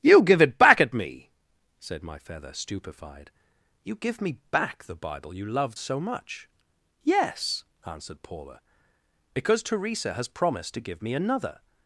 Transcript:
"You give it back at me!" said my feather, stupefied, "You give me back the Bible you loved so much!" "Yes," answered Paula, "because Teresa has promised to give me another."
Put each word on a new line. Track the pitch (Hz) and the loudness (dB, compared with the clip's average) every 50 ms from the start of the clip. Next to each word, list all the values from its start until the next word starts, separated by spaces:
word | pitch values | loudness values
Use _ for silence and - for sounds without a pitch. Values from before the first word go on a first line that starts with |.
| - | 8
"You | 302 392 381 214 | 10 8 10 10
give | 165 196 165 | 8 8 8
it | 160 135 - | 8 6 8
back | _ 254 - 254 - | _ 8 8 10 8
at | 156 117 - | 6 0 0
me!" | 113 92 69 64 65 - _ _ _ _ _ _ _ _ _ _ _ | -6 -6 -6 -10 -14 -20 _ _ _ _ _ _ _ _ _ _ _
said | - - 87 78 | -12 -12 -12 -10
my | 80 82 76 | -10 -12 -14
feather, | 76 _ - 85 78 73 65 - | -14 _ -14 -14 -14 -14 -14 -12
stupefied, | - - - 104 95 - - 76 - 80 76 71 71 73 - _ _ _ _ _ _ _ _ _ _ _ | -12 -10 -10 -10 -10 -10 -14 -16 -16 -18 -18 -18 -20 -20 -20 _ _ _ _ _ _ _ _ _ _ _
"You | 185 214 | -12 -10
give | - - 233 233 - | -6 -6 -6 -6 -4
me | 202 180 131 - _ _ | -6 -6 -6 -8 _ _
back | - 156 - - - _ - | -2 -2 -2 -2 -8 _ -16
the | - 87 | -16 -14
Bible | 80 - 82 76 71 - 76 90 | -10 -10 -10 -10 -10 -12 -12 -10
you | 92 101 | -10 -8
loved | 104 113 135 143 127 113 | -4 -2 -2 -4 -4 -6
so | - - - 131 139 | -12 -8 -6 -6 -6
much!" | 170 214 - - _ - - - - _ _ _ _ _ _ _ _ _ _ _ _ | -4 -6 -8 -10 _ -14 -18 -18 -18 _ _ _ _ _ _ _ _ _ _ _ _
"Yes," | 285 370 403 - - - - - - - - - _ _ _ - | 0 2 2 0 0 -4 -8 -8 -8 -8 -8 -10 _ _ _ -12
answered | - 80 76 - - 78 - | -12 -12 -12 -12 -16 -16 -16
Paula, | - - 90 80 71 67 62 - _ _ _ _ _ _ _ _ _ _ _ _ _ _ _ | -14 -14 -14 -14 -14 -16 -18 -20 _ _ _ _ _ _ _ _ _ _ _ _ _ _ _
"because | 131 - - 220 226 - | -4 0 0 0 0 0
Teresa | - 226 202 185 220 226 - - 104 82 | -4 -4 -4 -4 -6 -6 -6 -6 -6 -6
has | 101 120 | -6 -10
promised | - _ - 180 175 131 90 85 - - | -10 _ 0 0 0 0 -2 -8 -10 -12
to | 120 | -10
give | - 98 87 85 | -10 -10 -10 -8
me | 110 110 127 | -6 -6 -4
another." | 143 180 220 262 254 147 85 - - _ _ _ _ _ | -2 -2 -2 -2 -4 -4 -8 -10 -12 _ _ _ _ _